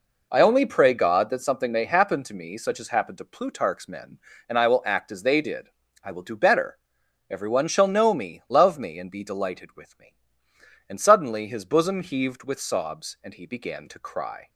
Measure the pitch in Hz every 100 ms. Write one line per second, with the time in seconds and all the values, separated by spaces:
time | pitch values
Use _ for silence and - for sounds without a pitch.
0 | _ _ _ 127 185 254 277 - 135 117
1 | 90 90 113 127 - 127 123 113 107 175
2 | 196 151 127 101 82 107 - 117 113 113
3 | 101 95 92 - 269 - 110 87 - 78
4 | 65 - _ - - 120 120 123 107 95
5 | - 98 113 151 123 71 - _ _ _
6 | 98 87 90 110 185 226 - _ _ _
7 | _ _ _ 95 104 123 160 - 196 202
8 | 226 170 92 78 _ 131 185 156 98 82
9 | 92 98 101 98 95 90 90 - - _
10 | _ _ _ _ _ _ - _ _ 98
11 | - 214 135 110 104 113 95 156 165 190
12 | - 135 131 123 123 135 - 101 80 78
13 | - - 104 92 85 120 90 73 73 -
14 | - - 62 53 -